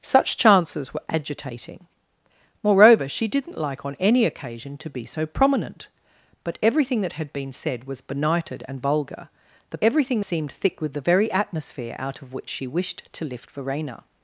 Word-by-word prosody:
Such 265 - +4
chances 175 - +4
were 155 - -5
agitating; 145 0 -6 0.8
moreover, 210 -4 +9
she 220 +11 -2
didn't 280 +9 -3
like, 140 -2 -4
on 140 0 -5
any 230 +5 +5
occasion, 130 - -6
to 160 - -9
be 125 -5 -8
so 155 +4 -4
prominent. 270 - 0 0.5
But 170 - -5
everything 250 0 +3
that 180 -4 -3
had 150 -2 -7
been 135 -1 -6
said 125 -1 -4
was 135 -1 -8
benighted 155 +5 -2
and 135 -1 -9
vulgar; 145 +2 -2 0.4
the - - -8
everything 250 0 +3
seemed 170 -7 -3
thick 195 - -2
with 155 -3 -4
the 145 - -4
very 185 +9 +3
atmosphere 160 - -3
out 135 +2 -7
of 130 -1 -16
which - - -8
she 135 - -5
wished 175 +8 -4
to - - -7
lift 125 -5 -10
Verena. 140 -1 -6
155 Hz, 175 wpm, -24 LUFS, 135-205 Hz, 0.8 s, moreover